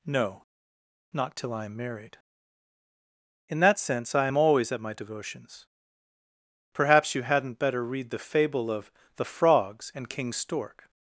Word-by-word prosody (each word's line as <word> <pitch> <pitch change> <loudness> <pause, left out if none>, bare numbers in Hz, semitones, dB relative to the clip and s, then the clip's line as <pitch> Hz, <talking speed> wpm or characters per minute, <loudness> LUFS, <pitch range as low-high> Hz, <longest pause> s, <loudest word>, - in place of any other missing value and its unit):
"No, - - -2 0.7
not - - -3
till 125 -3 -6
I 110 -1 -6
am 105 0 -12
married." 115 -2 -10 1.3
"In 155 - -4
that 200 +3 +7
sense 120 - -3
I 135 -1 +4
am 135 +2 -1
always 145 -6 +5
at 125 - -3
my 110 0 -8
devotions." 105 - -12 1.1
"Perhaps 150 +1 +6
you 135 - -2
hadn't 130 -2 0
better 125 -3 0
read 130 0 -6
the - - -5
fable 145 -7 0
of 105 -2 -6 0.2
the - - -3
Frogs 115 - +2
and 125 -5 -11
King 130 -4 -6
Stork." - - -6
125 Hz, 150 wpm, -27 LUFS, 110-145 Hz, 1.3 s, that